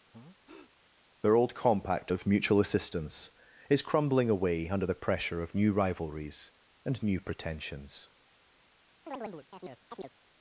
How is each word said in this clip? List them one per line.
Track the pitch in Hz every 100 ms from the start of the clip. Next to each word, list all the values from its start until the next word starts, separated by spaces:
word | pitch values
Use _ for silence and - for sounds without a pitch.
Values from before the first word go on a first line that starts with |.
| _ 117 139 190 _ - 131 _ _ _ _ _
Their | 104 117
old | 120
compact | - 127 101 95 90 -
of | 92 -
mutual | 101 - 101
assistance | 101 98 - 90 76 - - _ - - -
is | 143
crumbling | - 156 147 131 120
away | 101 90 85 82
under | 98
the | 90
pressure | 90 - 90 - 87
of | 85
new | 98 104
rivalries | 101 95 87 80 78 76 - - _ _ _
and | 139 123
new | 107 92
pretensions. | - 85 82 78 - 71 71 - - _ _ _ _ _ _ _ _ _ 330 269 220 165 - 190 175 123 _ 175 139 _ _ _